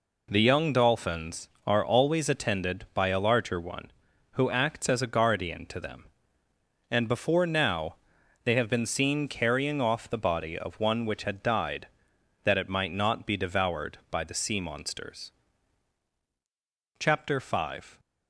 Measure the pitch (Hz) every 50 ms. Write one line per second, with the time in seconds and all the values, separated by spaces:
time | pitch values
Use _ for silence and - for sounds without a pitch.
0 | _ _ _ _ _ - 98 104 107 120 135 151 160 156 127 127 120 120 117 -
1 | - 92 82 82 80 82 82 - - _ _ _ _ - 104 104 80 - 113 123
2 | 135 143 160 160 143 139 139 - - 120 104 95 90 90 90 101 - - _ 101
3 | 95 95 92 95 98 107 120 117 - - 92 87 85 87 - - - - _ _
4 | _ _ _ _ _ _ _ - 131 120 - 123 135 151 - - - - 131 117
5 | 127 113 - 117 113 117 107 92 92 85 78 78 80 - - 90 - - 64 62
6 | - - _ _ _ _ _ _ _ _ _ _ _ _ _ _ _ _ 117 120
7 | 117 110 120 - - - 165 175 180 170 160 156 147 110 90 80 78 80 - _
8 | _ _ _ _ _ _ _ _ _ 123 117 127 120 104 123 120 117 - - -
9 | 135 139 143 147 147 143 - - 120 117 123 131 139 147 147 143 127 113 113 117
10 | - - - 110 104 92 82 82 80 80 82 - - 92 - - 110 107 110 117
11 | 117 110 104 - - 104 101 95 - 117 117 104 85 73 71 71 - - _ _
12 | _ _ _ _ _ _ _ _ _ 104 101 95 90 - 95 95 95 87 82 98
13 | 104 107 113 - - - 104 92 98 90 90 98 95 90 85 76 73 69 - -
14 | _ _ - 85 80 - - - - - 110 98 90 80 73 73 73 - - -
15 | - - - - - - _ _ _ _ _ _ _ _ _ _ _ _ _ _
16 | _ _ _ _ _ _ _ _ _ _ _ _ _ _ _ _ _ _ _ _
17 | - 160 151 - - - 147 131 - - - 92 80 71 67 - - - - _
18 | _ _ _ _ _